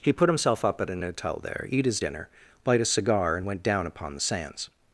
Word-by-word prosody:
He 145 - +5
put 175 +4 +4
himself 120 -9 +3
up 100 - +1
at - - -2
an 90 -1 -5
hotel 90 -1 -5
there, - - -6
eat 135 +1 +2
his 120 -5 +2
dinner, - - -4 0.4
light 120 -2 +5
a - - +1
cigar, 100 -6 +3
and 90 +2 -6
went 100 -3 -5
down 100 -5 +1
upon 75 -2 -10
the 70 - -11
sands. - - -2
100 Hz, 245 wpm, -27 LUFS, 90-120 Hz, 0.4 s, He